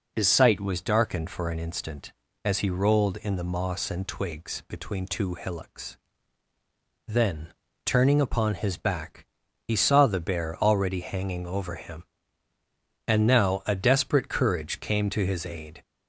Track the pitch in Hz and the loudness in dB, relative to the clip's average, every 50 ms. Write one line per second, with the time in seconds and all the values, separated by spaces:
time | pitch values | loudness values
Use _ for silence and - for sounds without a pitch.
0 | _ _ _ 113 104 - - - - 120 104 95 98 98 92 90 - - 107 113 | _ _ _ 0 2 2 4 6 6 6 6 2 0 -2 -2 -2 0 2 2 2
1 | 117 - - 85 82 80 - - 87 82 82 80 82 82 - - - 80 73 69 | 2 2 0 -4 -4 -4 -4 -4 -4 -2 -2 -2 -4 -4 -6 -6 -8 -8 -10 -10
2 | - - _ _ _ _ _ _ _ 104 95 - - 95 90 90 98 104 110 107 | -12 -16 _ _ _ _ _ _ _ -2 0 0 0 -2 0 2 2 4 4 4
3 | 104 101 90 - - 104 98 87 87 90 87 87 92 92 90 - - - 87 87 | 4 2 0 -2 -4 -2 -2 -2 -2 -2 -2 -2 -2 -2 -2 -4 -4 -4 -4 -4
4 | 95 - - - 101 87 82 80 - - - - _ _ - - - - 104 95 | -4 -6 -4 -6 -6 -6 -6 -10 -10 -10 -10 -10 _ _ -12 -10 -6 -6 -4 -4
5 | 95 - - - 101 90 87 - - 92 87 82 - _ _ - - - - _ | -4 -4 -2 -2 -2 -2 -2 -6 -6 -6 -6 -8 -10 _ _ -14 -14 -14 -14 _
6 | _ _ _ _ _ _ _ _ _ _ _ _ _ _ _ _ _ _ _ _ | _ _ _ _ _ _ _ _ _ _ _ _ _ _ _ _ _ _ _ _
7 | _ - 104 120 117 98 82 78 80 - - _ _ _ _ _ _ - - 123 | _ -2 0 2 2 2 0 -4 -8 -12 -14 _ _ _ _ _ _ 0 2 4
8 | 127 135 147 147 143 - - 117 110 107 101 - - 101 87 - _ 104 92 85 | 4 4 4 4 2 2 2 2 2 2 0 0 -2 -2 -2 -2 _ -2 -2 -2
9 | 78 - _ - - _ _ _ _ _ _ _ _ - 113 101 - - 143 143 | -8 -12 _ -20 -20 _ _ _ _ _ _ _ _ -4 0 0 2 4 6 6
10 | 143 120 98 87 80 95 92 87 82 80 85 - - 107 107 98 98 92 95 90 | 6 4 2 -2 -2 -2 -2 -2 -2 -4 -2 2 2 2 4 4 2 0 -2 -4
11 | - - - 92 95 95 90 90 90 87 90 98 92 87 - - - - 80 80 | -6 -4 -4 -4 -2 -2 -4 -4 -4 -4 -4 -4 -4 -4 -8 -10 -10 -12 -12 -14
12 | - _ _ _ _ _ _ _ _ _ _ _ _ _ _ _ _ _ _ _ | -14 _ _ _ _ _ _ _ _ _ _ _ _ _ _ _ _ _ _ _
13 | _ - 110 107 107 113 131 120 101 95 95 98 - - 101 95 92 123 135 139 | _ 2 2 4 4 6 6 6 4 4 0 0 0 -2 -2 2 2 2 2 2
14 | - - - 139 - - - - 131 110 90 80 76 - - - - - 107 104 | 2 0 0 0 0 -2 -2 0 2 2 0 0 -4 -8 -10 -10 -4 -2 0 0
15 | 104 101 - 110 95 92 98 87 - 87 85 82 78 80 80 - _ _ _ _ | 0 0 0 0 0 0 -2 -2 -4 -8 -8 -10 -10 -12 -16 -18 _ _ _ _
16 | _ | _